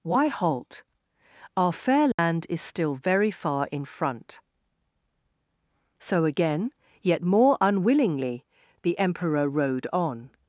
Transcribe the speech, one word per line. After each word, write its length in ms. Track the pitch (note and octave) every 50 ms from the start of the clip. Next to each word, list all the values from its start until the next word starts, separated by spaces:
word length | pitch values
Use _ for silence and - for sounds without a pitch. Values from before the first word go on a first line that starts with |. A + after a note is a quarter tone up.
| _
Why 260 | E3 F3+ - D4+ D4+
halt? 520 | - - F#3+ E3 C#3+ B2 - _ - - _ _ _ _ _ _ _ _ _ _ _ - - - _
Our 160 | F#3+ F3+ F3+
fair 360 | E3 - - - C4 D4 D4+
land 400 | C#4 A#3 - E3+ E3+ E3 E3 D#3+ -
is 100 | E3+ D#3+
still 360 | - - - - E3 D3+ C#3
very 340 | C3 - F#3 F#3 G3 G#3 G#3+
far 380 | - - - D#3+ C#3+ C#3 C#3 -
in 140 | - C#3+ C#3
front." 560 | - - - D#3+ C#3+ B2 A2+ - - - - _ _ _ _ _ _ _ _ _ _ _ _ _ _ _ _ _ _ _ _ _ _ _ _ _ _ _ _ _ _ _ _
So 260 | - - - F3 D#3+
again, 460 | D#3 C#3+ - E3+ D#3+ D3 D3+ G#3 C4+ _ _ _ _ _ _ -
yet 180 | F#3 E3+ -
more 380 | F3 F3 G3 G#3+ B3 C4+ C4+ -
unwillingly, 880 | G3 G3 G3+ G3 F3 A3 C#4 D4+ C4+ F#3+ D3+ C3+ C3 B2+ B2 A#2+ _ _ _ _ _ _ _ _
the 160 | - E3+ E3+
Emperor 520 | - G3 F3+ E3+ - F3+ E3 D3+ D3 D3 C#3+
rode 380 | C#3 D3+ C#3+ C3+ C3 B2+ - -
on. 380 | - F3+ F3 D3+ B2 A#2 A#2+ B2+ _ _ _